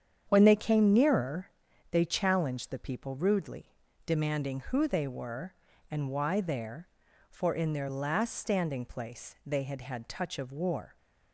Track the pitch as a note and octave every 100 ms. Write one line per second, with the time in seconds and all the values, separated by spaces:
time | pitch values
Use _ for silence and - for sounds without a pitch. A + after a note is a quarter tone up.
0 | _ _ - G3+ G#3 G#3+ - A3 G#3 G#3
1 | D4 G3 B2 D#3+ - _ _ _ _ E3+
2 | E3+ - F#3+ F#3 D3 B2+ - B2+ - B2
3 | C3+ C3+ F#3 G#3 D3 A#2+ - _ _ _
4 | - D#3 D3+ D3+ C#3 C3+ - C4 D4+ F3
5 | C#3 B2+ B2 A#2+ F#3 _ _ _ _ D3+
6 | C#3 C#3 D3 G3 F3 C3 A2+ B2+ - _
7 | _ _ _ - F3 - D#3+ D3+ C#3 C3+
8 | C#3+ E3 A#3 - - G3 E3 C3+ A#2+ -
9 | A#2 B2 - - C#3+ C#3+ C3+ C3+ B2+ B2
10 | A2+ - F3+ - C3 C#3 F3+ B2 - _
11 | _ _ _